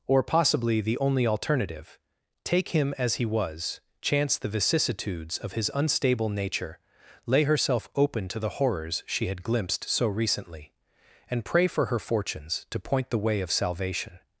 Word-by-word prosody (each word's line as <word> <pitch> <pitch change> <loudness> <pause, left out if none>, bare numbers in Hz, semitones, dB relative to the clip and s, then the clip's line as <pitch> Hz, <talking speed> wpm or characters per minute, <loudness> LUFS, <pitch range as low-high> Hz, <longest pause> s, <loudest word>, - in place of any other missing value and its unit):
Or 135 0 +5
possibly 120 -9 +3
the 110 +3 -1
only 135 -3 +2
alternative 110 - -2 0.5
take 180 +2 +1
him 145 -4 +1
as 125 -3 +1
he 120 - -1
was, 105 -8 -2 0.2
chance 145 -2 +2
the - - -4
vicissitudes 100 - 0
of 95 - -8
his 110 -2 0
unstable 130 -5 +2
nature, 100 -2 -3 0.5
lay 135 +5 +5
herself 140 -6 +2
open 140 -8 +1
to 105 +5 -5
the 110 -1 -4
horrors 90 - 0
she - - -1
had 90 -1 -6
glimpsed 110 -4 -1
so 120 - +2
recently, 100 -8 -2 0.6
and 120 -3 -2
pray 175 +1 +4
for - - 0
her 120 -2 -1
fortunes 95 -8 -3
to - - -3
point 130 -2 -2
the 115 - +1
way 105 -1 0
of 90 -2 -4
salvation. 95 +1 -1
115 Hz, 165 wpm, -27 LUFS, 95-135 Hz, 0.6 s, Or